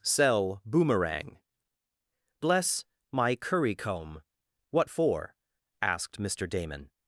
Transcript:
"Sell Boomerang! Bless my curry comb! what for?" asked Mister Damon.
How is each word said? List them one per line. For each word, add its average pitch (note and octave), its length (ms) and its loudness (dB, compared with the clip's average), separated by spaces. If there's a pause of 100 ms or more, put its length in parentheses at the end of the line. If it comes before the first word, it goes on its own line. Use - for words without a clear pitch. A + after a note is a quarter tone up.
"Sell G#2 600 2
Boomerang! G#2+ 720 0 (1000)
Bless F3 460 0 (260)
my B2 240 2
curry C3+ 400 0
comb! D#2+ 460 -8 (500)
what D#3+ 180 2
for?" F#2+ 480 0 (480)
asked F#2 380 -4
Mister F#2+ 260 -4
Damon. D2+ 440 -6 (160)